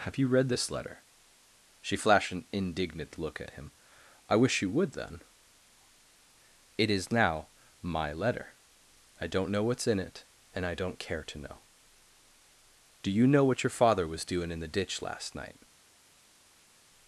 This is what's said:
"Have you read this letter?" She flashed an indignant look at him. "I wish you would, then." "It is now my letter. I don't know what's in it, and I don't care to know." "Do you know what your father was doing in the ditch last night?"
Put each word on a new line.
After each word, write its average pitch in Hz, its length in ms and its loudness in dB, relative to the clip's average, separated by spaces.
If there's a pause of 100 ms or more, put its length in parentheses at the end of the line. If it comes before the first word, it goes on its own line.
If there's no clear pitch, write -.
"Have - 120 -6
you 135 100 2
read 127 220 4
this - 220 -2
letter?" - 320 -8 (760)
She - 160 -2
flashed 98 360 6
an 90 200 -8
indignant 85 680 -4
look 78 200 -6
at - 120 -12
him. 71 200 -14 (560)
"I 101 80 2
wish 123 280 4
you 95 80 -2
would, 139 220 0
then." 69 280 -10 (1600)
"It 107 120 2
is 98 220 -2
now 90 380 2 (320)
my 78 320 -2
letter. 98 400 -4 (680)
I 90 80 -6
don't 92 240 -2
know 104 140 0
what's 123 240 -2
in 104 100 2
it, - 240 -10 (300)
and 90 120 -4
I 87 80 -2
don't 90 280 -6
care 80 240 -8
to - 140 -14
know." - 240 -16 (1400)
"Do 98 80 0
you 110 160 6
know 143 160 6
what 131 220 2
your 123 60 0
father 104 360 4
was 82 160 -8
doing 87 300 -4
in 82 80 -6
the 80 80 -8
ditch 92 320 -4
last - 340 -10
night?" - 240 -14 (1500)